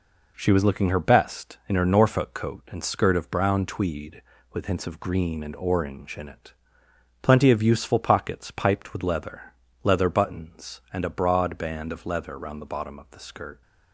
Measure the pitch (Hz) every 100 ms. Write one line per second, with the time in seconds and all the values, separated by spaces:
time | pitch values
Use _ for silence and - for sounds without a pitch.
0 | _ _ _ - - 98 104 - 95 92
1 | 82 120 - - - - - 95 90 98
2 | 110 - - - 78 69 - 90 - -
3 | 98 87 - 90 98 98 95 - 95 73
4 | 76 - _ _ _ 87 - 87 - 82
5 | 90 92 87 80 76 73 90 90 73 67
6 | 69 - 73 - - _ _ _ _ _
7 | _ _ - 127 135 113 110 117 - 117
8 | - 104 - - - - 98 98 - 95
9 | 87 82 - - - _ _ _ 101 92
10 | 92 101 101 82 80 - - - _ 92
11 | 87 73 90 90 90 85 82 80 80 80
12 | 87 85 80 69 78 76 76 73 73 71
13 | 69 - - - 73 73 _ _ _